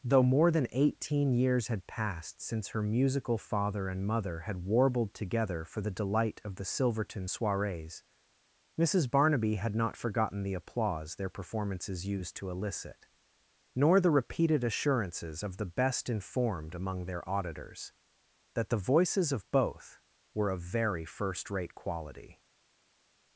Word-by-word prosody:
Though 130 +1 +7
more 135 +7 +6
than 160 -7 +2
eighteen 145 +1 +2
years 125 -2 +3
had 110 -6 -3
passed 100 -7 -5
since 110 -3 -3
her 110 - -2
musical 125 +3 +2
father 100 -2 -2
and 95 +1 -3
mother 100 -7 -1
had 90 -2 -6
warbled 120 0 +3
together 95 -5 -2
for 85 +6 -6
the 105 +1 -2
delight 105 +3 0
of 105 -3 -7
the 100 - -7
Silverton 110 -3 -1
soirees, 100 -5 -2 0.7
Missus 165 -3 +3
Barnaby 140 -6 +4
had 105 +2 -2
not 115 0 0
forgotten 105 -3 -1
the 100 - -2
applause 90 -3 -3
their 95 -1 -3
performances 95 -1 -5
used 95 -3 -4
to 95 - -6
elicit, 95 +3 -6 0.7
nor 155 +9 +7
the 180 -4 +5
repeated 150 +1 +3
assurances 105 - 0
of 95 -3 -5
the 105 - -3
best 125 +9 0
informed 105 -7 -2
among 90 0 -4
their 90 -1 -6
auditors, 95 -5 -5 0.6
that 115 -2 -1
the 120 - +2
voices 160 - +3
of 110 -8 -4
both - - 0 0.3
were 105 -2 +1
of 95 -2 -3
very 90 -2 -1
first 95 +3 -4
rate 95 -3 -4
quality. 80 -5 -8
105 Hz, 145 wpm, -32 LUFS, 95-125 Hz, 0.7 s, Though